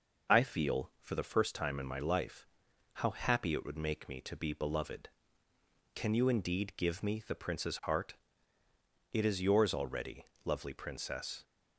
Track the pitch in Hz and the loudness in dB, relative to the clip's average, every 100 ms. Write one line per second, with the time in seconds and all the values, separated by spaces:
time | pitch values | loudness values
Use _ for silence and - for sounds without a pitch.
0 | _ _ - 110 135 - 73 65 - _ | _ _ 6 6 6 0 0 0 -4 _
1 | - 78 - 110 107 - 76 69 67 65 | -4 -4 0 2 0 -2 -2 -2 -4 -2
2 | 73 90 58 - - _ _ _ _ - | 2 2 0 -10 -20 _ _ _ _ -2
3 | 175 - - 120 85 73 - 78 78 76 | -2 0 0 0 2 -2 -2 -4 -2 -2
4 | - 65 - 73 78 73 76 76 73 55 | -6 -10 -8 -4 -4 -2 0 0 -2 -8
5 | - _ _ _ _ _ _ _ _ - | -12 _ _ _ _ _ _ _ _ -4
6 | 107 110 127 120 87 90 101 - 85 90 | 0 4 4 2 2 -2 -2 0 0 0
7 | 104 110 - - - 82 85 - - 80 | -2 -2 -4 -6 -4 -2 -4 -4 0 0
8 | - - _ _ _ _ _ _ _ _ | -2 -14 _ _ _ _ _ _ _ _
9 | _ 113 104 92 95 104 101 73 69 64 | _ 0 2 2 4 6 6 2 -2 -4
10 | 62 55 - _ - 73 71 67 - 67 | -6 -10 -16 _ -2 -2 -2 -8 -8 -8
11 | - 67 - - _ _ _ | -6 -6 -6 -12 _ _ _